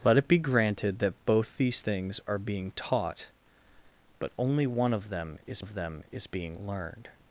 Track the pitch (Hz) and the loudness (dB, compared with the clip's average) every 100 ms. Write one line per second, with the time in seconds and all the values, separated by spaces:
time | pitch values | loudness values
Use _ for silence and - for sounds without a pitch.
0 | - 120 - 175 151 123 107 101 104 95 | 8 6 6 2 4 4 4 2 -2 2
1 | 101 - - 110 110 - 127 120 - 98 | 0 0 4 4 2 0 0 2 0 -2
2 | 95 95 - 104 104 101 92 - - 123 | -2 -6 -4 -4 -2 -4 -4 -8 -2 0
3 | 85 - - _ _ _ - - - _ | 0 -6 -16 _ _ _ -20 -20 -20 _
4 | _ _ - - 127 147 139 120 123 110 | _ _ -6 -2 0 2 0 2 2 0
5 | 104 92 80 76 - 131 101 101 85 80 | -2 -6 -6 -10 -10 -10 -8 -6 -6 -8
6 | - 131 - 95 85 82 101 98 85 - | -10 -12 -6 -6 -6 -8 -6 -6 -6 -12
7 | - - - | -18 -20 -20